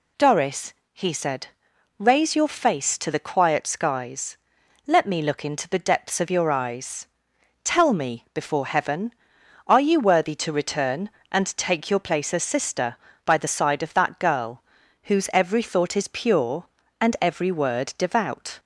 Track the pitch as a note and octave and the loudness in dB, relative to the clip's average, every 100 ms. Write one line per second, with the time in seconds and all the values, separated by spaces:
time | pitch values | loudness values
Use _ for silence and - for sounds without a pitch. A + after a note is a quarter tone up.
0 | _ - C#4+ G3 C#3 - - _ _ - | _ 4 6 6 2 -4 -12 _ _ -6
1 | F#3 D3+ C#3+ C3 - _ _ _ _ _ | -4 -2 -4 -6 -12 _ _ _ _ _
2 | G#3 C#4 D#4+ D4+ D4+ - B3 D3+ - - | 4 4 2 0 0 0 0 0 -4 -4
3 | - D3 - - E3+ D3+ - - D#3+ C3 | -4 -4 -2 2 4 2 -2 -4 -2 -2
4 | B2 C3+ - - _ _ _ _ - E4+ | -8 -10 -10 -12 _ _ _ _ 2 2
5 | G3+ E3+ D3+ C#3+ D3 D3 - F#3 - F3 | 2 -2 -2 -2 -6 -8 -4 -4 0 0
6 | - - E3+ F3+ D#3+ C#3 B2 A#2+ - - | 0 -4 0 0 2 0 -2 -8 -10 -14
7 | - _ _ _ _ _ - E4+ D#4+ F#3+ | -16 _ _ _ _ _ -2 4 4 4
8 | C3 A#2 _ - - D3+ C3 D#3 - D3+ | -2 -8 _ -8 -4 -4 0 -2 0 -4
9 | A#3 _ _ _ _ - - A#3 C#4+ E4 | -6 _ _ _ _ -20 4 4 6 4
10 | G3 E3+ D#3 D3+ - D3 - D3+ C3 C#3 | 6 4 2 -4 -2 -2 -2 -2 -2 -2
11 | G3+ _ _ F#3+ F#3+ - - F3 - G3 | -6 _ _ -2 0 -4 -2 -4 0 -2
12 | - D#3 C#3+ F3 - C#4+ - - B2 - | 0 -2 -2 -4 -2 -2 -2 -4 -4 -6
13 | - _ - D#3 D#3 - D#3 C#3+ D#3+ - | -20 _ 0 2 2 0 0 0 0 0
14 | F3+ - F3+ C#3 A2+ B2 _ _ _ _ | 0 0 0 0 -4 -10 _ _ _ _
15 | - G3+ - F#3 F3+ A3+ - F#3 F3 G3+ | 0 0 0 -4 0 -2 0 -2 0 -4
16 | - - A#3+ F3+ A#2+ D3+ - _ _ _ | -6 -6 0 0 0 -6 -12 _ _ _
17 | A#3 - F3 - F3+ E3+ C3+ A#2+ C3+ - | -2 2 -2 0 -4 0 0 0 -4 -4
18 | F3+ A#3+ E3+ - - - | 0 0 -2 -6 -12 -16